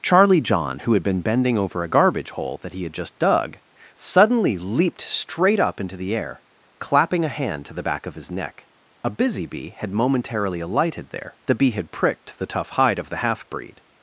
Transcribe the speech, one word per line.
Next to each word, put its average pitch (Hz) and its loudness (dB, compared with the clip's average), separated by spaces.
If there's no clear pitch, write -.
Charlie 185 6
John, 80 0
who 117 2
had 95 4
been 92 0
bending 123 2
over 92 -2
a 85 -6
garbage 131 2
hole 71 -6
that 90 -10
he 92 -6
had 76 -6
just - -8
dug, 151 0
suddenly 208 4
leaped 113 0
straight - -2
up 110 0
into 92 -6
the 92 -2
air, 76 -6
clapping 165 2
a 139 -4
hand 82 -4
to - -14
the 80 -4
back 76 -4
of 82 -8
his 80 -12
neck. 90 -8
A 120 0
busy 120 -2
bee 73 -10
had 98 -6
momentarily 110 0
alighted 101 -2
there, - -12
the 127 4
bee 131 2
had 101 -6
pricked - -2
the 95 -4
tough - -4
hide 117 2
of 78 -10
the 82 -6
half 113 -2
breed. 58 -12